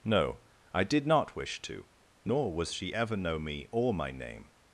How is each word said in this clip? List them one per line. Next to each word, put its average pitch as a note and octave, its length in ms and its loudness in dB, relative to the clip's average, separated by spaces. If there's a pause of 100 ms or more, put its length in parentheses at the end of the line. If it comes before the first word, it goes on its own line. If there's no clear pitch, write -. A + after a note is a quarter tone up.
"No, E2 360 4 (340)
I F#2 100 2
did C#3+ 220 2
not D#3 300 4
wish - 260 -6
to. G1+ 240 -10 (400)
Nor A#2+ 280 0
was E2 200 -2
she - 220 -6
ever A2+ 220 -2
know E2+ 220 0
me D2+ 320 -6
or A#2 240 0
my C#2+ 180 -2
name." B1 360 -12 (260)